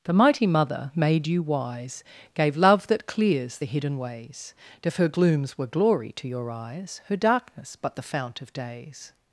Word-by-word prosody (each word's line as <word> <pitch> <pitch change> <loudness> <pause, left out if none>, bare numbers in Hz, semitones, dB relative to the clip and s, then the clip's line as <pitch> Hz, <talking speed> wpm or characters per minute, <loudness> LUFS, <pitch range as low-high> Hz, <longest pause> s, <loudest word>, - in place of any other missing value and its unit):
The 170 - -2
Mighty 240 +3 +6
Mother 155 -4 0
made 155 -1 +2
you 175 +1 0
wise, 125 -5 -5 0.3
Gave 150 -1 +1
love 190 +2 +6
that 220 0 0
clears 160 - -1
the 150 - -6
hidden 145 0 -4
ways; 120 +1 -11 0.3
if 170 - -2
Her 175 -2 +3
glooms 155 -5 +1
were 135 - -4
glory 195 - +1
to 130 - -10
your 120 -1 -7
eyes, 120 +11 -11
Her 200 - -2
darkness 240 +5 0
but - - -7
the - - -9
Fount 130 -5 -6
of 130 - -17
Days. 120 +2 -12
150 Hz, 180 wpm, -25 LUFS, 125-180 Hz, 0.3 s, Mighty